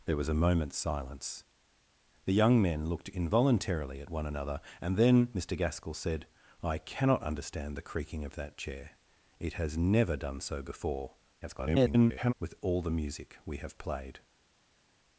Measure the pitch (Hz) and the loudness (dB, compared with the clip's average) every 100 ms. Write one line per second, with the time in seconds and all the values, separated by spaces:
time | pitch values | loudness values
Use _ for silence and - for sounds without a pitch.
0 | - 76 73 78 87 87 73 - 82 73 | 0 0 2 4 6 4 2 -4 -4 -4
1 | 65 71 - - _ _ _ _ _ _ | -6 -10 -10 -12 _ _ _ _ _ _
2 | _ _ - 98 110 123 95 76 80 85 | _ _ 0 4 6 6 4 2 -2 -4
3 | - 90 82 110 139 113 - 82 67 67 | -4 -4 2 4 4 2 2 -2 -4 -8
4 | 71 80 76 73 69 71 - - 90 95 | -6 -4 -4 -4 -4 -6 -10 -8 -2 4
5 | 123 123 123 95 - 80 85 - 80 78 | 6 6 4 -2 -4 -2 -2 -2 -10 -6
6 | 87 80 - _ - _ 85 78 - - | -2 -4 -6 _ -20 _ -4 -4 -6 -2
7 | 135 131 78 73 - 80 73 71 - 82 | 2 2 0 -6 -6 -6 -6 -8 -6 -6
8 | 71 78 73 73 73 - - 69 71 _ | -4 -6 -6 -8 -10 -10 -10 -10 -14 _
9 | _ _ _ _ 85 - 80 80 87 110 | _ _ _ _ -6 -2 -2 0 4 4
10 | 98 73 71 69 - 73 67 - 82 67 | 2 0 -4 -6 -8 -8 -8 -6 -4 -4
11 | 65 _ _ _ 80 - 67 85 123 117 | -8 _ _ _ -14 -6 0 4 4 6
12 | 117 - 123 - 85 - 98 90 85 82 | 4 4 -2 -2 -6 -4 0 0 0 -2
13 | 73 - - - - 71 78 - - 69 | -2 -6 -14 -14 -10 -8 -10 -8 -6 -6
14 | 67 - _ _ _ _ _ _ _ _ | -8 -16 _ _ _ _ _ _ _ _
15 | _ | _